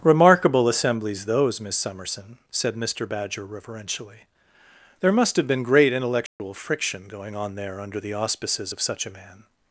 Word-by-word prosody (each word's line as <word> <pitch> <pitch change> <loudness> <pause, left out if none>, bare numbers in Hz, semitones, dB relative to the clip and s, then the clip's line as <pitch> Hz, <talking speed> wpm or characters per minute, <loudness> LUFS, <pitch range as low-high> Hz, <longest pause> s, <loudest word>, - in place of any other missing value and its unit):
"Remarkable 160 -6 +7
assemblies 110 -5 0
those, 115 0 +1
Miss 100 -3 -3
Summerson," 95 +6 -6
said - - -1
Mister 115 0 -4
Badger 105 -1 -6
reverentially. 105 0 -10 0.8
"There 185 +1 +5
must 235 0 +3
have 175 -5 +2
been 135 -1 0
great 135 +2 +6
intellectual 120 -5 -4
friction 95 0 -4
going 105 0 -12
on 105 -1 -7
there 100 -1 -9
under 100 +1 -8
the 105 0 -8
auspices 110 +1 -2
of - - -10
such - - -2
a - - -12
man!" 95 +2 -21
110 Hz, 160 wpm, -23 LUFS, 100-125 Hz, 0.8 s, Remarkable